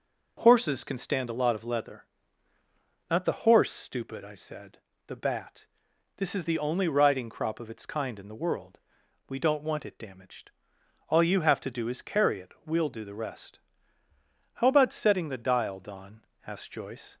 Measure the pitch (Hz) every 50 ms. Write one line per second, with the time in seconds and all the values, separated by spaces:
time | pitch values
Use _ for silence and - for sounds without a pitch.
0 | _ _ _ _ _ _ _ - - 233 247 226 - 156 139 123 - - 135 123
1 | - - 139 135 131 117 113 123 127 123 113 107 107 117 120 113 104 - 107 107
2 | - _ _ _ _ _ _ _ _ _ _ _ _ _ _ _ _ _ _ _
3 | _ _ 165 175 175 - 139 - - 220 233 202 131 - - - - - - 123
4 | 113 - 110 104 98 104 104 98 - - 104 101 101 98 - _ _ _ _ _
5 | _ - 131 113 - 139 127 113 95 - _ - - _ _ _ _ _ _ _
6 | _ _ _ - 196 175 - 196 165 - 165 156 151 147 165 190 190 165 135 143
7 | 147 143 143 131 120 113 - - 131 113 110 - 120 107 113 - - - - 151
8 | 139 127 110 101 95 101 110 113 156 175 143 101 92 92 - _ _ _ _ _
9 | _ _ _ _ _ _ 135 135 147 156 151 147 147 156 151 147 - 101 - _
10 | 117 98 95 92 98 _ - - - - _ _ _ _ _ _ _ _ _ _
11 | _ _ 156 165 170 170 190 185 156 160 139 - - 135 110 127 113 117 131 -
12 | - - - 208 214 151 110 95 90 - - _ _ 156 160 170 165 143 113 113
13 | 107 98 101 107 113 101 90 - - - - _ _ _ _ _ _ _ _ _
14 | _ _ _ _ _ _ _ _ _ _ _ - 233 262 254 285 262 - - -
15 | - 214 196 185 165 151 135 120 113 127 127 123 113 101 98 95 92 104 98 95
16 | 95 98 107 107 _ _ _ _ _ - 104 - - - - 117 101 101 117 127
17 | - - - -